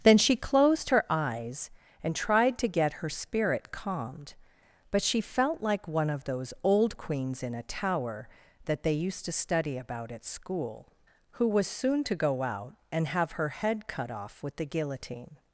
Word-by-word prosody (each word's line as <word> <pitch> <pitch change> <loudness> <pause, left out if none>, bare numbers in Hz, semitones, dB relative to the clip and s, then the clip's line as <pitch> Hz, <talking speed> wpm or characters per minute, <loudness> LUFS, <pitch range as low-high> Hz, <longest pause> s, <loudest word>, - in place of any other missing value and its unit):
Then 220 -1 +12
she 255 +5 +7
closed 285 +6 +5
her 250 -4 +6
eyes 125 -3 -2 0.3
and 160 0 -2
tried 230 +4 +4
to 240 - +2
get 160 -6 +2
her 160 - -5
spirit 210 +7 -1
calmed, 145 - -6 0.6
but 200 0 +3
she 225 +3 +3
felt 260 +8 0
like 210 -4 0
one 155 -1 +1
of 145 -2 -3
those 130 -2 -5
old 205 +4 +5
queens 130 -4 -4
in 120 -1 -4
a 120 - -6
tower 125 - -3 0.4
that 155 - -2
they 160 -2 +3
used 175 +5 -3
to 170 - -3
study 160 -6 0
about 120 -1 -8
at 115 - -12
school: 185 -1 -6 0.4
who 235 -1 +2
was 205 -3 +3
soon 280 +3 +1
to 210 -7 -1
go 140 -5 +1
out 105 -6 -5 0.2
and 160 -1 0
have 170 -3 0
her 155 -2 -1
head 215 +4 -2
cut 120 - -5
off 105 -2 -10
with 145 -1 -7
the 160 - -4
guillotine. 140 -2 -6
160 Hz, 180 wpm, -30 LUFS, 130-215 Hz, 0.6 s, Then